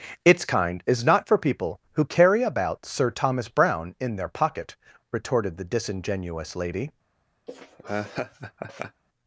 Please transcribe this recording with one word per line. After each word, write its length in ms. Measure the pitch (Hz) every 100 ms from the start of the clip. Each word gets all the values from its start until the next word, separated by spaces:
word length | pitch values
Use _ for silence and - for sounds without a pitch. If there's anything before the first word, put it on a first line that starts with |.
| - -
"Its 200 | 170 175
kind 380 | - 113 87 90 -
is 160 | 123
not 240 | 123 196 -
for 100 | 214
people 420 | 147 120 87 101 _
who 140 | -
carry 360 | 147 - 180 214
about 460 | 247 117 90 - -
Sir 240 | - 123
Thomas 380 | - 135 127 110
Browne 440 | - 170 85 85 -
in 160 | 127
their 140 | 101 87
pocket," 460 | - 156 - 78 - _ - _
retorted 480 | 113 - 123 101 85
the 80 |
disingenuous 920 | 90 117 - 95 87 98 90 82 80
lady. 380 | 90 87 90 143 _ _ _ _ _ - - - _ - 104 104 - 120 _ 127 _ - - - _ _ _